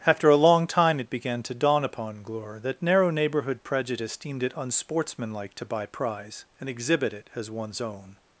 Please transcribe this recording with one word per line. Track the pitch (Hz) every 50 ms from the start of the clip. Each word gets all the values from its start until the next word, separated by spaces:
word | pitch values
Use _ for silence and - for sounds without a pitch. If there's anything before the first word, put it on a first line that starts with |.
| -
After | 165 156 - - 151
a | 147 147
long | 151 170 170 165 165
time | - - 180 170 165 156 139
it | 120 -
began | - 120 - 127 120 120 117
to | - 127
dawn | 120 147 147 147 147 139
upon | 123 - - 113 110 107 107 104
Glure | 110 110 113 107 107 107 110
that | 107 131 131 _
narrow | 170 170 180 190 185 175
neighborhood | 160 151 151 151 147 151 120 131 127 110 _
prejudice | - 143 135 127 120 123 113 113 107 -
deemed | - - 147 139 131
it | 127 127 -
unsportsmanlike | 156 131 127 123 - - - 156 165 151 - - - 120 110 107 104 101 101 _
to | - 117
buy | 104 120 107 104
prize | - - - 139 117 107 101 104 107 - - - _ _ _
and | 139
exhibit | 135 123 117 117 127 165 147 131 107 101
it | 104 - - -
as | 120 107 110
one's | 110 110 110 107 101 -
own. | 123 110 101 98 98 95 98 _ _ _ _ _